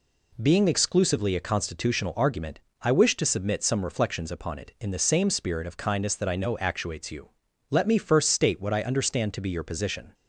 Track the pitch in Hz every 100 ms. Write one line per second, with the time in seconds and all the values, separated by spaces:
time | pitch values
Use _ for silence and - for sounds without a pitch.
0 | _ _ _ - 117 185 196 - - 175
1 | 190 120 104 90 - 104 - 85 120 120
2 | 92 110 139 92 80 - _ _ 120 139
3 | 226 - 156 101 98 95 - 107 87 -
4 | 113 - 82 - 87 76 - _ 101 92
5 | - 160 196 - 95 82 85 - 107 101
6 | 98 - 95 90 95 107 92 - 87 78
7 | - 73 - _ _ _ _ 143 190 226
8 | - 156 - - 131 87 101 107 113 135
9 | - 127 107 98 95 85 78 80 98 -
10 | 73 _